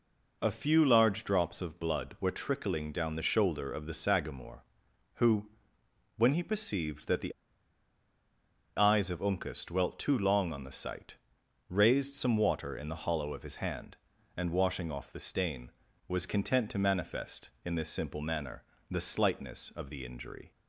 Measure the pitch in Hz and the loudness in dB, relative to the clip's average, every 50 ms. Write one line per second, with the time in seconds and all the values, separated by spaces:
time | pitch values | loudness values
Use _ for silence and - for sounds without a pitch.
0 | _ _ _ _ _ _ _ _ 117 110 - - - 147 156 160 156 135 120 113 | _ _ _ _ _ _ _ _ -2 -2 -2 -2 0 4 4 6 6 8 8 8
1 | 113 110 95 - - - 101 92 87 85 - - 92 82 80 - 85 82 80 71 | 8 6 4 0 0 2 4 4 4 2 0 -2 -2 -2 -6 -4 -2 0 0 0
2 | 65 67 - _ 95 92 92 - - - 135 - - 101 87 78 76 76 76 87 | -2 -6 -8 _ -2 -2 -2 -2 -4 -4 -4 -2 0 -2 -2 -2 -2 -4 -2 -2
3 | 82 80 78 80 82 - - 110 104 92 78 73 71 67 62 76 76 78 78 - | -2 -2 -2 -2 -2 0 2 4 4 2 2 -2 -4 -4 -4 -6 -4 -4 -4 -2
4 | - 101 101 90 76 76 69 65 60 58 57 - _ _ _ _ _ _ _ _ | 0 2 2 2 0 -2 -8 -8 -12 -12 -14 -16 _ _ _ _ _ _ _ _
5 | _ _ _ - 123 117 110 104 104 - - _ _ _ _ _ _ _ _ _ | _ _ _ 2 4 4 4 4 0 -8 -20 _ _ _ _ _ _ _ _ _
6 | _ _ _ - 113 127 143 170 175 - 214 196 - - 110 92 80 76 73 73 | _ _ _ 2 2 2 2 0 -2 -2 -2 0 0 0 0 0 -2 -4 -4 -8
7 | - - 90 87 - - - _ _ _ _ _ _ _ _ _ _ _ _ _ | -2 -2 -2 -2 -2 -8 -8 _ _ _ _ _ _ _ _ _ _ _ _ _
8 | _ _ _ _ _ _ _ _ _ _ _ _ _ _ _ - 104 104 107 107 | _ _ _ _ _ _ _ _ _ _ _ _ _ _ _ 4 4 4 6 4
9 | 98 - 90 78 92 101 98 - - 71 65 - - - 85 92 90 80 - - | 2 0 -2 -2 0 -2 -2 -2 -4 -6 -6 -6 -6 -2 0 0 0 0 -2 -4
10 | - - 139 113 98 95 101 101 95 85 76 69 65 67 - - - 64 52 50 | 0 0 0 2 4 4 4 4 2 0 -4 -6 -8 -6 -6 -6 -4 -6 -6 -8
11 | - - - _ _ _ _ _ _ _ _ _ _ _ 90 98 104 113 131 139 | -12 -18 -20 _ _ _ _ _ _ _ _ _ _ _ 4 6 6 6 6 4
12 | 135 139 - - - 127 113 107 107 92 78 67 - 71 67 58 73 76 78 76 | 2 -2 -4 -2 2 2 4 4 4 2 2 0 -4 -8 -6 -6 -4 -6 -6 -4
13 | - 87 85 78 73 73 71 69 76 73 - - 95 90 73 62 53 - - _ | 0 0 0 0 0 -2 -6 -6 -8 -10 -8 -6 -4 -4 -4 -6 -10 -14 -18 _
14 | _ _ _ _ _ _ _ - 90 87 82 90 95 92 - - 87 80 73 71 | _ _ _ _ _ _ _ -4 -2 0 2 2 2 2 0 -2 -4 -4 -4 -6
15 | - - - 76 - - - 95 92 85 71 64 60 62 _ _ _ _ _ _ | -8 -8 -8 -4 -4 -2 0 0 -2 -2 -4 -8 -12 -16 _ _ _ _ _ _
16 | _ - 90 90 - - - 104 98 - 131 127 113 104 - 101 98 98 95 92 | _ -2 0 0 0 2 0 0 0 2 0 0 0 0 -2 0 2 2 2 0
17 | 78 - - 65 57 - - - - - _ _ _ 87 85 82 78 - - - | -2 -4 -6 -6 -6 -6 -8 -10 -10 -14 _ _ _ -2 -2 0 0 0 0 -2
18 | 82 69 - 76 76 80 80 78 73 64 53 50 _ _ _ - _ _ 90 87 | -2 -4 -4 -6 -4 -4 -4 -4 -4 -8 -10 -12 _ _ _ -20 _ _ -2 -2
19 | - - - 120 107 98 92 - 69 62 58 - - - - - 78 67 73 67 | 0 0 2 4 2 2 2 0 -8 -8 -4 -4 -4 -4 -4 -8 -8 -8 -8 -8
20 | 64 62 62 60 62 58 50 50 - - _ _ _ | -8 -8 -8 -10 -10 -10 -12 -12 -14 -18 _ _ _